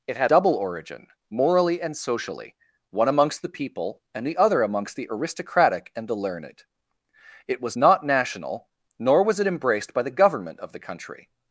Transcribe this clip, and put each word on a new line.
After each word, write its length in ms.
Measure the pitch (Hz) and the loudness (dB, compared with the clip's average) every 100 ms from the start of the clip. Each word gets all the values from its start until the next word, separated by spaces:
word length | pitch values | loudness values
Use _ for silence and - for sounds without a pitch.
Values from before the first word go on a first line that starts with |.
| - | -10
It 100 | 120 | -2
had 140 | 123 | 4
double 260 | 160 185 | 6 4
origin, 540 | 113 98 85 78 62 - _ _ | 0 -2 -6 -12 -18 -18 _ _
morally 520 | 110 143 180 175 175 | 0 2 4 2 -2
and 140 | 165 147 | -6 -8
socially, 600 | - 117 - 73 - _ _ _ _ | -6 -4 -6 -10 -14 _ _ _ _
one 180 | 95 120 | 0 2
amongst 340 | 143 147 - | 4 2 0
the 80 | 175 | -12
people 520 | - 139 - 87 110 _ | -8 -10 -6 -8 -8 _
and 120 | 117 131 | -8 -6
the 120 | 170 | 2
other 240 | 214 165 | 2 4
amongst 340 | 104 104 104 - | 2 0 -4 -10
the 120 | 123 | -8
aristocratic 840 | 110 160 - 175 - 151 92 - | -6 -6 -8 -2 2 4 2 -8
and 140 | - 113 | -12 -6
the 80 | 107 | -4
learned; 480 | 98 85 71 _ _ _ _ _ _ _ - - - | -4 -6 -12 _ _ _ _ _ _ _ -20 -20 -8
it 120 | 123 | -6
was 180 | 120 117 | -6 2
not 300 | 151 185 147 | 4 4 2
national, 600 | 135 123 95 73 107 _ _ _ _ | 0 0 -8 -10 -10 _ _ _ _
nor 240 | 120 151 | 4 4
was 160 | 208 196 | 4 2
it 80 | 196 | -2
embraced 460 | 165 127 107 - | 0 0 -2 -2
by 100 | 127 | -4
the 60 | 127 | -4
government 500 | 127 196 139 87 73 | 4 4 4 -10 -12
of 120 | - | -14
the 80 | 87 | -14
country. 500 | - 85 - - _ _ _ | -14 -14 -14 -18 _ _ _